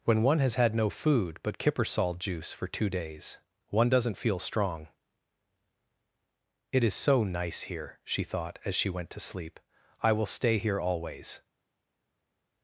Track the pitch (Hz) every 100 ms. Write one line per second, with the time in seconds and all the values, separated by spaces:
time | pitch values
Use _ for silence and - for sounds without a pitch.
0 | - 110 117 156 135 117 120 113 107 -
1 | 156 135 87 78 110 - 151 - 113 -
2 | 90 90 - 85 - - 92 - 104 92
3 | 80 78 - - _ _ _ 104 120 127
4 | 117 101 117 92 - 110 98 80 80 _
5 | _ _ _ _ _ _ _ _ _ _
6 | _ _ _ _ _ _ _ 131 117 -
7 | - 135 104 87 87 - - 85 76 -
8 | - - 92 87 82 - 104 - 98 90
9 | 85 - - 95 80 - _ _ _ _
10 | 113 110 104 - 120 110 104 98 87 87
11 | 82 71 - - _ _ _ _ _ _
12 | _ _ _ _ _ _